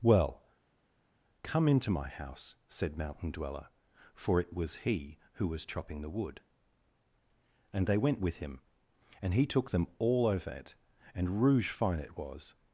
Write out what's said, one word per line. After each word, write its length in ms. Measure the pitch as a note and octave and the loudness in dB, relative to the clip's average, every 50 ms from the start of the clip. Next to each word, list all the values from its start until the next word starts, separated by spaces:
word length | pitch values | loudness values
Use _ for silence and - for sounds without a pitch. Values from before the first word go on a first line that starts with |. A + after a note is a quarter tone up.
| A2+ | 8
'Well, 380 | A2+ A2 F#2 D2+ C2+ - - _ _ _ _ _ _ _ _ _ _ _ _ _ _ _ _ _ _ _ _ - | 8 8 8 6 2 -2 -10 _ _ _ _ _ _ _ _ _ _ _ _ _ _ _ _ _ _ _ _ -12
come 260 | - - D#3+ D#3+ D3+ | -2 2 4 6 6
into 200 | C#3 C3 - - | 6 6 4 2
my 180 | F#2+ D2 C#2 C#2 | 0 0 -2 -6
house,' 480 | - - D2 C#2 C2 - - - - _ _ _ | -10 -10 -10 -10 -10 -10 -10 -10 -12 _ _ _
said 260 | - - F#2 D#2+ D2 | -2 -2 -2 -2 -2
Mountain 360 | D#2 D#2 D2+ D2 - - E2 | -4 -6 -6 -6 -6 -6 -6
Dweller, 360 | C2+ - D2+ C#2 C#2 C#2+ C#2+ - _ _ _ _ _ _ - - _ | -4 -4 -6 -6 -6 -8 -10 -14 _ _ _ _ _ _ -20 -20 _
for 260 | - - - F#2 F2 | -6 0 4 4 4
it 140 | F2 - - | 4 2 -4
was 300 | F2+ E2+ D#2 - - - | -4 -4 -4 -4 -4 -2
he 340 | C3 A2 D#2+ C#2+ C#2+ D#2 _ _ _ _ | -2 -2 -2 -4 -10 -16 _ _ _ _
who 120 | - A2 | -4 -2
was 200 | E2+ D#2+ D#2 - | -2 -2 -4 -8
chopping 340 | - - F2 D#2 - D#2+ D2 | -8 -8 -8 -8 -8 -10 -8
the 160 | D2+ D2+ E2 | -8 -6 -6
wood, 240 | A2 G#2 C#2 - - _ _ _ _ _ _ _ _ _ _ _ _ _ _ _ _ _ _ _ _ _ _ _ _ _ _ | -6 -6 -6 -8 -14 _ _ _ _ _ _ _ _ _ _ _ _ _ _ _ _ _ _ _ _ _ _ _ _ _ _
and 160 | - G2 F#2 | -2 -2 0
they 120 | E2+ G2+ G#2 | 2 2 2
went 220 | A2+ D3 C#3 - | 2 0 0 0
with 160 | F#2 F2 - | -2 -4 -4
him 240 | - D2 C#2+ C2+ C2 _ _ _ _ _ _ _ _ _ _ - - | -4 -10 -10 -10 -14 _ _ _ _ _ _ _ _ _ _ -16 -8
and 100 | - F2+ | -4 0
he 140 | F2 A#2 C#3+ | 2 2 2
took 240 | C#3 - - - - | 2 2 0 0 2
them 160 | - F2 E2+ - - _ | 0 0 0 0 -2 _
all 280 | A#2 A#2 B2+ B2+ A#2+ | 0 2 2 4 2
over 240 | A2 G2 F2+ - - | 2 2 0 -4 -6
it, 240 | C#2 C#2 - - - _ _ _ _ _ - - - | -10 -10 -14 -16 -20 _ _ _ _ _ -20 -12 -4
and 260 | F2 F2+ F2+ F#2+ G#2 | -2 -2 0 2 4
rouge 300 | A#2+ C#3 C#3 B2+ G#2 - | 4 6 6 4 2 0
fine 280 | - - A#2 F#2+ F2 D#2 | -2 0 0 0 0 -2
it 180 | D2 - - | -4 -8 -10
was. 380 | - D#2 C2+ C2+ D2 - - - _ _ _ | -10 -10 -10 -10 -12 -14 -14 -16 _ _ _